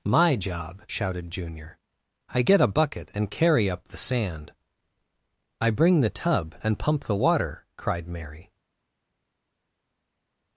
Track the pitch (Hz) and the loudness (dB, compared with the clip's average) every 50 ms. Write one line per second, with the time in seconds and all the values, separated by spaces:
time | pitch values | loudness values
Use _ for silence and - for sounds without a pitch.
0 | _ 101 110 147 175 170 139 107 90 95 87 85 80 78 85 101 - - - - | _ 2 2 4 4 4 2 0 -2 -4 -4 -6 -8 -10 -12 -16 -14 -12 -6 -4
1 | 110 92 90 90 85 85 - 92 87 82 82 80 80 80 - _ _ _ _ _ | -4 -2 -2 -4 -8 -6 -8 -6 -6 -6 -8 -10 -12 -14 -16 _ _ _ _ _
2 | _ _ _ _ _ _ - 127 123 135 196 185 143 107 98 - 156 143 - 95 | _ _ _ _ _ _ -2 0 4 4 6 6 6 4 4 0 0 0 -2 -10
3 | 82 - - 104 107 101 - - 160 170 156 123 107 95 90 - _ _ - - | -12 -6 -4 -4 -2 -2 0 2 4 4 4 4 2 0 -2 -4 _ _ -6 -4
4 | - - 131 123 110 92 85 78 78 - - _ _ _ _ _ _ _ _ _ | -2 0 0 0 -2 -2 -4 -8 -12 -14 -18 _ _ _ _ _ _ _ _ _
5 | _ _ _ _ _ _ _ _ _ _ _ _ 110 117 110 104 156 180 185 156 | _ _ _ _ _ _ _ _ _ _ _ _ -2 -2 2 4 4 4 6 4
6 | 127 104 - - - 175 156 98 78 80 - - - 110 107 - - 156 156 143 | 4 2 0 -2 0 0 0 0 -2 -4 -12 -4 -2 -2 0 0 0 -2 -2 -2
7 | - - 104 98 120 156 175 135 90 80 85 - _ _ _ - - 113 90 85 | -2 -2 -2 2 2 2 2 2 -2 -4 -6 -12 _ _ _ -6 -4 -4 -4 -4
8 | 82 85 87 82 78 76 76 78 78 _ _ _ _ _ _ _ _ _ _ _ | -6 -8 -8 -8 -8 -10 -14 -16 -18 _ _ _ _ _ _ _ _ _ _ _
9 | _ _ _ _ _ _ _ _ _ _ _ _ _ _ _ _ _ _ _ _ | _ _ _ _ _ _ _ _ _ _ _ _ _ _ _ _ _ _ _ _
10 | _ _ _ _ _ _ _ _ _ _ _ | _ _ _ _ _ _ _ _ _ _ _